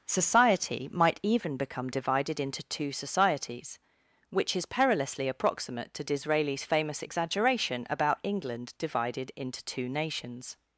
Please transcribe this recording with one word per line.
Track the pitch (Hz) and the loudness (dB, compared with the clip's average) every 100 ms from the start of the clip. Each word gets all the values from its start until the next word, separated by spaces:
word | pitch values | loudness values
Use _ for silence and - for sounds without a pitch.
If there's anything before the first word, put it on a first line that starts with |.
Society | - - - 233 247 185 - - 135 | -2 0 4 6 6 4 0 -4 -4
might | 170 165 - | 4 4 4
even | 208 233 165 135 | 2 2 0 -2
become | 135 - 127 | -2 -4 -4
divided | 135 135 135 143 151 | -2 2 0 0 -2
into | 139 - | -2 -4
two | - - 143 | -8 -4 -4
societies; | 135 127 - 196 147 - 120 - - _ _ _ _ _ | -4 -4 2 4 2 -4 -10 -12 -18 _ _ _ _ _
which | 185 - | 0 0
is | 185 | -2
perilously | - - 269 185 139 - 135 | -2 2 4 4 0 -2 -2
approximate | - - - - 120 - | 2 0 0 -8 -8 -8
to | - | -8
Disraeli's | 147 143 147 156 147 139 | -2 -2 2 2 2 -2
famous | - 156 156 143 | 0 0 0 -6
exaggeration | - - 165 196 240 247 - 123 - | -4 -2 -2 2 2 2 -2 -4 -4
about | 147 151 - | 0 2 2
England | 196 202 139 120 120 - | -2 -2 -4 -6 -8 -6
divided | 156 123 120 123 131 - | -2 0 0 -4 -8 -6
into | 131 - | -6 -6
two | - - 123 | -8 -6 -2
nations. | 143 160 - 123 123 - - _ | -2 -2 -6 -8 -12 -14 -16 _